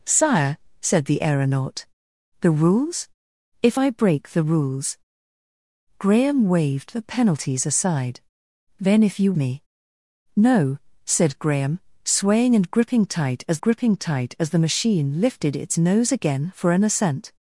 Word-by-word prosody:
"Sire," 150 Hz, -, +3 dB, 0.2 s
said 175 Hz, -7 st, +1 dB
the 145 Hz, 0 st, -1 dB
aeronaut, 135 Hz, -3 st, -1 dB, 0.5 s
"the 175 Hz, -, +3 dB
rules 185 Hz, -, +1 dB, 0.5 s
if 235 Hz, +2 st, +3 dB
I 270 Hz, +1 st, +3 dB
break 195 Hz, -, 0 dB
the 170 Hz, -, 0 dB
rules" 145 Hz, -3 st, -2 dB, 1.0 s
Graham 235 Hz, +4 st, +3 dB
waved 150 Hz, -5 st, -1 dB
the 235 Hz, -, -5 dB
penalties 165 Hz, -, -1 dB
aside. 140 Hz, -4 st, -1 dB, 0.6 s
"Then 205 Hz, +3 st, +4 dB
if 200 Hz, -1 st, 0 dB
you 195 Hz, -1 st, +2 dB
me" 135 Hz, -2 st, -3 dB, 0.7 s
"No," 205 Hz, -, +3 dB, 0.2 s
said 160 Hz, -7 st, +1 dB
Graham, 145 Hz, +1 st, -2 dB, 0.2 s
swaying 230 Hz, +5 st, +3 dB
and 190 Hz, -5 st, +2 dB
gripping 235 Hz, -2 st, +2 dB
tight 135 Hz, -7 st, -4 dB
as 165 Hz, -3 st, -2 dB
gripping 230 Hz, -2 st, +1 dB
tight 130 Hz, -7 st, -5 dB
as 165 Hz, -3 st, -2 dB
the 170 Hz, -, +2 dB
machine 160 Hz, -2 st, 0 dB
lifted 155 Hz, -, -1 dB
its 155 Hz, +3 st, -3 dB
nose 210 Hz, +9 st, +2 dB
again 160 Hz, -, -2 dB
for 175 Hz, -3 st, 0 dB
an 180 Hz, +4 st, +3 dB
ascent. 205 Hz, -8 st, -1 dB
170 Hz, 135 wpm, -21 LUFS, 145-220 Hz, 1.0 s, Then